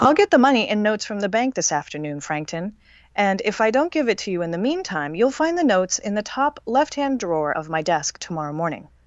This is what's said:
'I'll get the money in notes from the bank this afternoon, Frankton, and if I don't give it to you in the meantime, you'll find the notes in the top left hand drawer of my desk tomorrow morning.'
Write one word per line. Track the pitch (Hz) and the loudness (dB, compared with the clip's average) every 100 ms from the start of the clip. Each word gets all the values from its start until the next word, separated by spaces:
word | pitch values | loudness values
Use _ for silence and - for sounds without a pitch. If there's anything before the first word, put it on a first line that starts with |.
'I'll | 254 | 6
get | 311 403 | 6 6
the | 294 | 6
money | 262 247 - | 6 4 2
in | 208 | 2
notes | 208 214 | 2 0
from | - 208 | -4 -4
the | 202 | 0
bank | 220 262 | 0 0
this | 226 - | -2 -2
afternoon, | 151 - 151 151 143 | -2 -4 -8 -8 -8
Frankton, | - 151 151 165 190 - _ _ _ | -6 -6 -6 -8 -8 -10 _ _ _
and | - 196 196 | 0 0 0
if | 214 208 | -2 0
I | 220 | 2
don't | 254 330 | 2 0
give | 320 247 | 0 -2
it | 202 | -2
to | - | -4
you | 180 | -4
in | 170 | -4
the | 170 | -2
meantime, | 233 349 - 165 143 | -2 -4 -4 -6 -4
you'll | 165 254 | 0 0
find | 269 311 | 2 -2
the | 349 | 2
notes | 294 190 185 - | 2 2 0 -4
in | 214 | -4
the | 208 | -6
top | 214 - 285 - | -6 -2 -2 -2
left | - 247 302 | -2 0 0
hand | - 277 262 | -2 -2 -2
drawer | 185 160 147 | -2 0 0
of | 165 156 | -2 -2
my | 160 | -4
desk | 156 160 151 - | 0 0 -2 -10
tomorrow | - 165 151 | -10 -6 -6
morning.' | 151 170 135 - _ | -4 -4 -6 -14 _